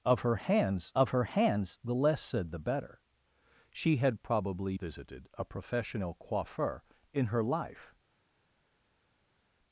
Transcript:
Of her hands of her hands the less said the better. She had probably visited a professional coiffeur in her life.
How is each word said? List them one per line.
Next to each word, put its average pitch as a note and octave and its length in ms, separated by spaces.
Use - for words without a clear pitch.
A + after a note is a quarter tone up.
Of B2 180
her A#2 160
hands G#2 560
of C3 160
her B2+ 160
hands A2+ 580
the A#2+ 120
less C#3+ 260
said F2+ 300
the E2 80
better. B2 420
She D#3+ 260
had B2 260
probably G2 560
visited D2 640
a A2 100
professional G#2+ 720
coiffeur G2+ 680
in C3 160
her A2+ 160
life. - 500